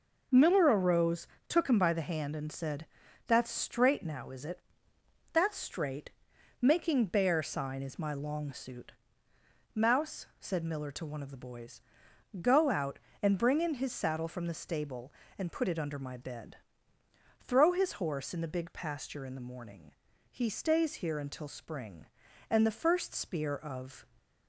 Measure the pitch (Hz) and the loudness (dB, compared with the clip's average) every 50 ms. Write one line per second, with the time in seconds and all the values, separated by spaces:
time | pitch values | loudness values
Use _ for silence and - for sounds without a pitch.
0 | _ _ _ _ _ _ 254 247 285 349 370 403 349 302 226 196 180 180 175 170 | _ _ _ _ _ _ 6 8 8 8 8 8 6 6 6 6 4 4 4 4
1 | 170 170 170 170 - - - _ _ _ - 339 330 - 247 202 190 170 165 165 | 4 2 0 -2 -6 -16 -20 _ _ _ 2 2 4 4 4 4 4 2 2 0
2 | 139 151 170 156 147 143 151 151 151 151 - - 170 156 147 143 165 _ _ _ | -2 -4 -4 -4 -4 -4 -6 -6 -6 -6 -6 -6 -4 -4 -4 -6 -8 _ _ _
3 | _ - - _ _ - 233 233 240 - - - - - - 233 247 262 294 - | _ -20 -20 _ _ 2 2 2 2 0 -6 -8 -8 -6 0 2 4 4 4 2
4 | - 165 151 131 123 131 131 131 139 151 - - _ _ _ _ _ _ _ _ | -4 -6 -6 -6 -8 -10 -12 -10 -8 -10 -10 -10 _ _ _ _ _ _ _ _
5 | _ _ _ _ _ _ - 320 359 415 - - - - - 190 151 135 131 147 | _ _ _ _ _ _ 2 2 2 2 -2 -6 -12 -10 -4 -4 -4 -4 -4 -8
6 | - - _ _ _ _ _ _ _ _ _ _ - 254 320 349 - - 302 262 | -10 -14 _ _ _ _ _ _ _ _ _ _ 4 6 6 6 4 2 2 2
7 | 226 175 - 202 190 185 170 160 151 - - 165 135 135 131 135 139 135 - - | 2 2 2 2 2 4 2 0 -2 -4 -6 -4 -4 -4 -4 -6 -6 -6 -6 -6
8 | 160 151 147 139 143 151 147 151 151 143 131 - - - 123 123 - - - _ | -4 -4 -4 -4 -4 -4 -4 -4 -6 -6 -8 -10 -12 -12 -12 -12 -14 -16 -20 _
9 | _ _ _ _ _ _ _ _ _ _ _ _ _ _ _ 214 220 226 247 277 | _ _ _ _ _ _ _ _ _ _ _ _ _ _ _ 0 2 2 2 2
10 | 311 - - - - _ _ _ - - 190 170 165 165 165 151 147 143 143 - | 0 -4 -10 -14 -16 _ _ _ -6 -4 -4 -2 -2 -2 -4 -4 -6 -6 -6 -8
11 | 165 147 147 147 143 135 143 123 131 123 123 120 117 117 - - _ _ _ _ | -8 -8 -8 -8 -8 -10 -12 -12 -12 -12 -12 -12 -14 -14 -18 -20 _ _ _ _
12 | _ - _ _ _ _ - 180 165 240 254 302 330 285 202 151 139 139 - - | _ -20 _ _ _ _ -12 -2 2 6 6 6 6 4 2 0 -2 -2 -6 -10
13 | _ _ _ _ - 202 202 175 226 247 277 311 339 339 294 240 262 254 - - | _ _ _ _ 2 2 4 4 4 4 4 4 2 0 0 -2 -4 -6 -4 -2
14 | - 165 156 160 160 165 - 180 170 170 165 - - - 170 151 151 143 131 123 | -2 -2 0 -2 -4 -4 -4 -4 -4 -4 -6 -6 -6 -6 -4 -4 -4 -4 -6 -10
15 | 120 143 _ - - - - - 185 170 - - 254 190 165 160 147 147 147 139 | -10 -12 _ -20 -20 -20 -8 -6 -6 -6 -2 -2 -2 0 0 -2 -2 -4 -4 -6
16 | 135 127 127 123 120 131 123 117 - - - - _ _ _ _ _ _ _ _ | -8 -8 -8 -10 -10 -10 -10 -10 -12 -14 -20 -20 _ _ _ _ _ _ _ _
17 | _ _ _ _ _ _ _ _ - - 247 254 294 359 349 359 381 - - - | _ _ _ _ _ _ _ _ -8 2 6 6 6 6 6 2 0 -2 0 -4
18 | 185 156 147 139 - - - 165 165 156 156 175 170 170 _ - - 156 147 139 | -2 -2 -2 -4 -6 -6 -6 -4 -4 -2 -2 -4 -4 -4 _ -8 -6 -6 -6 -8
19 | - - - 147 135 131 127 135 123 123 123 127 120 107 104 95 76 - _ _ | -10 -10 -10 -10 -8 -8 -8 -8 -8 -10 -10 -12 -12 -14 -14 -18 -20 -20 _ _
20 | _ _ _ _ _ _ _ - 240 220 - - - 320 311 330 330 302 - - | _ _ _ _ _ _ _ -2 -2 -2 -2 -2 2 2 4 4 2 0 -2 -4
21 | - 165 156 147 143 143 - - 156 143 - - _ - 160 139 120 104 90 82 | -4 -4 -4 -4 -6 -6 -8 -10 -10 -10 -10 -14 _ -10 -8 -8 -8 -10 -14 -16
22 | - _ _ _ _ _ - - - _ 220 220 220 220 214 - - 330 349 359 | -18 _ _ _ _ _ -20 -20 -6 _ 2 4 4 4 0 0 2 2 2 2
23 | - - - - - - - 156 156 147 143 - - 151 135 127 127 131 - - | -2 -6 -8 -10 -8 -6 -4 -4 -2 -2 -4 -6 -6 -8 -8 -8 -8 -10 -14 -20
24 | - _ _ _ _ _ _ _ _ | -20 _ _ _ _ _ _ _ _